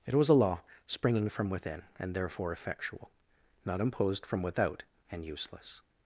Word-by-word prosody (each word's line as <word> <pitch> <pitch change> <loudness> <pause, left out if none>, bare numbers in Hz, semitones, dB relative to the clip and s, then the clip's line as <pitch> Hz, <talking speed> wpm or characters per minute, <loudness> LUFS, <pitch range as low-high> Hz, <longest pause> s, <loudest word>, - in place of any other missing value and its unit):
It - - -1
was 150 +2 +7
a - - +12
law 95 - +6 0.3
springing 110 -3 +2
from 105 -1 -2
within, 95 -2 -5 0.2
and 95 0 -5
therefore 90 -5 -3
effectual; - - -7 0.5
not 90 +3 -2
imposed 100 -5 +1
from 95 - -2
without, 90 -1 0 0.3
and 85 -2 -8
useless. 75 -2 -7
95 Hz, 160 wpm, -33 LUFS, 90-110 Hz, 0.5 s, a